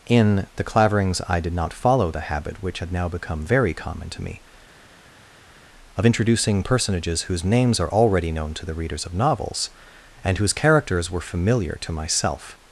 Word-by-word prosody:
In 105 -5 +4
The - - -3
Claverings 105 -5 +2
I 90 -1 +1
did 85 0 -5
not 80 -2 -3
follow 125 -8 +2
the 80 -1 -7
habit 75 +2 -7
which 90 -1 -5
had 95 -2 -8
now 90 -1 -3
become 80 -3 -7
very - - +3
common - - -10
to - - -10
me, - - -10 1.6
of 115 - +2
introducing 115 -3 +3
personages 90 -7 0
whose 90 -3 -4
names 115 +1 +3
are 85 -2 -2
already 95 -7 +3
known 75 -1 -6
to - - -9
the 80 - -7
readers 80 -1 -6
of - - -12
novels, - - 0 0.5
and 95 0 0
whose 100 -3 +3
characters 95 - +3
were 90 -1 -4
familiar 110 +8 -1
to - - -6
myself. 80 0 -2
90 Hz, 175 wpm, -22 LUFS, 85-110 Hz, 1.6 s, In